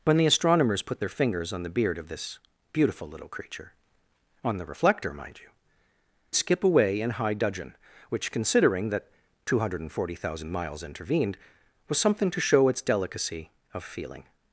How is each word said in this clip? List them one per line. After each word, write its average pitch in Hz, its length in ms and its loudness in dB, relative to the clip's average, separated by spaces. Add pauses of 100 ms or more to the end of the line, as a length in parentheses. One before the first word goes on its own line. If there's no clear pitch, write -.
When 156 140 4
the 160 80 4
astronomers 151 560 4
put - 220 -6
their 98 80 -2
fingers 92 440 -2
on 90 120 -6
the 85 60 -6
beard 92 280 0
of 80 80 -12
this - 320 -12 (340)
"beautiful" 139 360 0
little 73 180 -14
creature - 460 -14 (720)
(on 110 140 -2
the 85 80 -8
reflector, 85 460 0
mind 73 280 -14
you!) - 100 -20 (840)
skip - 300 0
away 110 380 4
in 120 80 -2
high 107 240 -2
dudgeon, 98 420 -4 (320)
which, - 240 -4
considering 110 560 2
that 101 220 -4 (340)
two 127 140 0
hundred 90 340 -4
forty 87 220 -4
thousand 80 380 -6
miles 80 300 -6
intervened, 101 540 -2 (500)
was 151 120 -2
something 208 320 2
to 175 100 -6
show 135 300 6
its 123 100 -4
delicacy 92 680 -4 (240)
of 92 100 -8
feeling. 67 400 -12 (280)